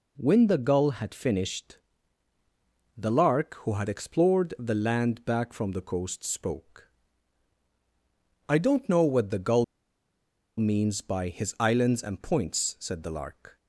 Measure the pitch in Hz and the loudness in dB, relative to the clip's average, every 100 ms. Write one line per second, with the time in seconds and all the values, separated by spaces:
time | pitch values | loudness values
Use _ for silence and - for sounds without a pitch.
0 | _ - 131 220 226 165 120 139 147 117 | _ -4 2 4 6 4 2 2 2 -2
1 | 104 - 135 95 92 - _ - _ _ | -8 -4 0 0 -2 -8 _ -20 _ _
2 | _ _ _ _ _ _ _ _ _ - | _ _ _ _ _ _ _ _ _ -6
3 | 107 120 170 131 160 - - 104 104 101 | 0 2 4 2 -2 -6 -4 -2 -2 -6
4 | - - 180 185 175 - 117 107 110 117 | -4 2 4 4 0 -6 -2 0 0 2
5 | 120 113 - 117 117 - 104 92 - 90 | 0 -2 -2 -2 -2 -4 -4 -4 -4 -6
6 | 92 - - - 92 73 _ - _ _ | -4 -8 -8 -6 -6 -6 _ -20 _ _
7 | _ _ _ _ _ _ _ _ _ _ | _ _ _ _ _ _ _ _ _ _
8 | _ _ _ _ - 151 214 277 - 175 | _ _ _ _ 0 2 2 0 2 2
9 | 160 127 101 101 92 120 120 _ _ _ | 4 2 0 -4 2 2 2 _ _ _
10 | _ _ _ _ _ - 107 104 107 104 | _ _ _ _ _ -2 0 2 0 -2
11 | - 95 90 - 104 - 113 120 123 120 | -4 -4 -4 -6 -8 0 2 4 2 0
12 | 107 95 - 160 90 - - - - 90 | -4 -10 -2 -2 -2 -4 -6 -6 -10 -8
13 | 82 78 71 - - _ | -6 -8 -8 -12 -20 _